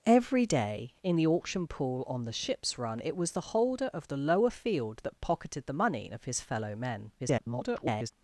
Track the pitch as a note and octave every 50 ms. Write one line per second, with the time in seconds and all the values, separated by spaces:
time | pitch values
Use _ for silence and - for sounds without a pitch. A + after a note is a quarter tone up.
0 | _ A3+ A#3 B3 A#3+ - C4+ B3+ A#3+ A3 - C3 G#2+ G#2 G#2+ G#2 A#2 B2 _ _
1 | - F#3 F3 E3 D#3+ D#3+ D#3+ E3+ - - - F#3+ F3 D3+ - - D3 B2+ B2+ B2+
2 | C3+ - C3 B2+ A#2 A#2 A2 - - - - _ - - - - A#2+ A2+ A2 A#2
3 | - D#3+ D3 F3+ E3+ E3 - F#3 - - - A3+ A#3 B3+ B3+ B3 - C4 - E3+
4 | - - C#3 C#3 C#3 D3+ E3+ G3 A#3 B3 - - - A#3+ G3+ D3 A#2 A2 A2 -
5 | - A2 - _ - - D#3+ - - D#3+ - D3 - - C3+ D#3 G#3+ A#3 E3 G#2+
6 | F#2+ G2 G#2+ G#2+ - C3+ A#2+ - - - C3 A2 A2 G#2+ G#2 G#2+ B2 B2+ A#2 G#2
7 | G#2 G#2+ _ _ B2+ B2 C#3 A2+ - A#2 A#2 B2 - B3 A#3+ - - - - G#2+
8 | A#2 A3 _ _